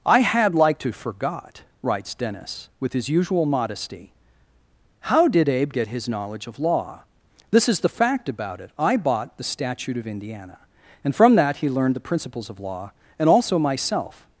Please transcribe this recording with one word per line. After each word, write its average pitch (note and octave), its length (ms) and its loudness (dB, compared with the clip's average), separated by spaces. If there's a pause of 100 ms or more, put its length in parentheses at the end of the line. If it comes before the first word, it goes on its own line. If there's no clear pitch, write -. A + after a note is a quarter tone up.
"I A3+ 160 6
had G#3+ 340 2
like D#3 240 4
to B2 120 -4
forgot," B2+ 680 -8 (220)
writes G#2 320 -4
Dennis, G2+ 540 -10 (100)
with C3 140 -4
his B2 160 -2
usual E3+ 360 2
modesty, A2+ 680 -4 (880)
"How D#4+ 260 4
did F3 200 4
Abe C#3 240 0
get A#2 180 -2
his A#2+ 200 -6
knowledge G#2 380 -6
of A2+ 120 -14
law? C#3+ 460 -4 (460)
This A3+ 180 6
is G3+ 120 0
the E3+ 80 2
fact B3+ 380 0
about G#2 340 -8
it. F#2 180 -16
I F#3 180 2
bought C3 400 -2
the B2+ 60 -10
'Statute B2+ 540 -6
of A2+ 100 -6
Indiana,' G2+ 520 -12 (440)
and C#3+ 120 0
from A#3+ 200 8
that C#3+ 220 4
he D3+ 120 -2
learned C3 260 2
the B2+ 40 -6
principles - 500 -6
of G2 100 -14
law, F#2+ 340 -10 (260)
and D#3 100 4
also G3 300 4
myself. C3+ 680 -4 (140)